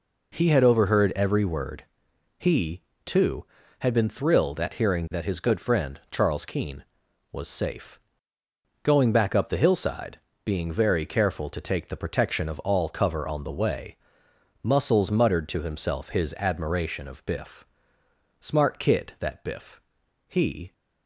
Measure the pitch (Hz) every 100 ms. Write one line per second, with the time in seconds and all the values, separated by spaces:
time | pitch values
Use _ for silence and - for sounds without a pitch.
0 | _ _ _ - 170 147 123 113 95 107
1 | 101 98 101 104 98 78 67 71 _ _
2 | _ _ _ _ 180 147 80 87 _ _
3 | - 185 135 65 - _ _ _ 127 117
4 | 110 - 147 156 73 76 82 - 110 87
5 | 82 87 82 87 123 104 - 117 71 71
6 | _ - 98 76 - 147 82 65 - _
7 | _ _ _ 69 71 - 87 - - -
8 | _ _ _ _ _ _ _ _ - 147
9 | 123 113 101 104 - 87 160 185 - -
10 | - - _ _ - 92 85 82 110 85
11 | 78 117 101 - 76 - - 92 - 80
12 | - - 110 - 80 78 - 98 85 -
13 | 98 78 73 76 69 71 104 64 - _
14 | _ _ _ _ _ _ 110 139 - 110
15 | 92 107 117 87 80 85 78 76 - 71
16 | - 98 78 - 98 82 78 87 82 -
17 | 69 69 - 82 - - _ _ _ _
18 | _ _ _ _ - 151 143 - - 98
19 | - - 80 - - 50 - - _ _
20 | _ _ _ 180 123 - 92 _ _ _